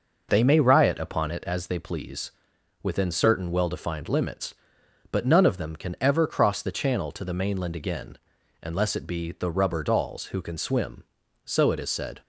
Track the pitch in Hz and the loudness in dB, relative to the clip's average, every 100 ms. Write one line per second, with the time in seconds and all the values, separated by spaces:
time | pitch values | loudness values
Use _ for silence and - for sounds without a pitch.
0 | _ _ _ 104 123 156 123 143 117 - | _ _ _ 4 6 6 6 6 6 2
1 | 80 80 78 85 - 90 - 87 - 82 | -4 -2 -2 -4 -4 -6 -4 -6 -4 -6
2 | - 67 - _ _ _ _ _ 98 90 | -6 -10 -12 _ _ _ _ _ -4 0
3 | 92 85 113 110 87 90 87 90 85 78 | -2 2 4 4 2 0 0 -2 -4 -6
4 | 73 139 92 - - - _ _ _ _ | -2 0 -2 -6 -12 -14 _ _ _ _
5 | _ 101 123 165 170 90 80 80 92 - | _ -2 4 6 6 2 -8 -6 -8 0
6 | 131 143 160 - 110 98 101 - 139 117 | 0 2 0 2 2 2 -6 -2 0 0
7 | 78 - 90 90 98 98 87 82 78 80 | -2 -6 -4 -2 -2 -2 -2 -4 -4 -4
8 | - - _ _ _ _ 82 85 107 - | -8 -16 _ _ _ _ -6 0 0 -2
9 | 69 85 85 - 90 85 95 80 78 110 | -4 -4 -4 -4 -2 0 0 0 0 0
10 | 65 52 - 95 87 82 - 131 65 58 | 0 -8 -6 -6 -4 -8 -2 -2 -2 -8
11 | - _ _ _ - - 143 76 69 - | -20 _ _ _ -4 2 2 2 -4 -6
12 | 65 - | -6 -8